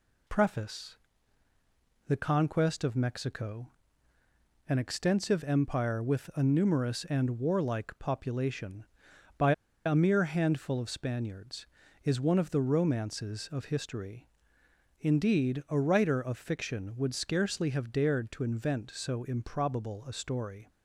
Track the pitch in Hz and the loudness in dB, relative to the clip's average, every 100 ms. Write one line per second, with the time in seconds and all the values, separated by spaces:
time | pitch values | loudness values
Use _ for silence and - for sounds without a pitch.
0 | _ _ _ - 208 - 107 - - - | _ _ _ 2 2 2 -8 -10 -14 -20
1 | _ _ _ _ _ _ _ _ _ _ | _ _ _ _ _ _ _ _ _ _
2 | - 139 - 147 156 - 160 - 143 120 | -4 -2 2 2 2 2 2 2 -2 0
3 | 123 - 127 - 110 110 123 _ _ _ | -2 -2 -8 -6 -8 -8 -14 _ _ _
4 | _ _ _ _ _ _ - 131 123 - | _ _ _ _ _ _ -2 0 0 0
5 | 175 196 - 190 143 143 143 135 117 113 | 2 2 2 0 2 2 2 0 0 0
6 | 120 139 - - 135 147 202 151 120 120 | 0 -2 -2 0 4 4 4 2 0 -4
7 | - 139 127 117 139 190 135 113 - - | -2 0 0 0 0 0 0 -2 -6 -8
8 | - 131 135 120 135 127 101 98 - _ | -6 -4 -4 -2 -2 -4 -10 -12 -16 _
9 | - - - _ 143 151 _ _ 160 151 | -20 -20 -20 _ 2 2 _ _ 2 4
10 | 180 202 165 165 160 151 - 127 117 - | 6 4 2 2 2 0 -2 -4 -4 -6
11 | 131 120 113 95 113 - - _ - _ | -4 -4 -4 -8 -14 -16 -16 _ -20 _
12 | 147 127 143 185 160 147 131 151 175 117 | -2 0 4 2 2 0 2 4 4 2
13 | 107 - 107 107 - 139 - 147 - 117 | -2 -6 -8 -8 -6 -8 -4 -6 -4 -8
14 | 98 117 _ _ _ _ _ _ _ _ | -10 -12 _ _ _ _ _ _ _ _
15 | 156 151 208 190 127 131 - 147 143 196 | 2 4 4 4 2 -2 -2 0 4 4
16 | 190 131 123 123 - 160 - 113 95 117 | 4 2 0 -8 -4 -6 -4 -6 -6 -4
17 | 131 127 - 165 196 - 160 135 117 135 | -4 -2 -2 0 0 0 0 0 -2 0
18 | 147 135 117 - 120 117 147 135 - - | 2 2 -2 -4 -2 0 0 -2 -4 -10
19 | - 120 131 120 - 147 143 123 110 101 | -6 -4 -2 -4 -4 -2 -2 -2 -6 -10
20 | 135 - - 127 107 98 110 _ | -10 -10 -4 -4 -4 -10 -18 _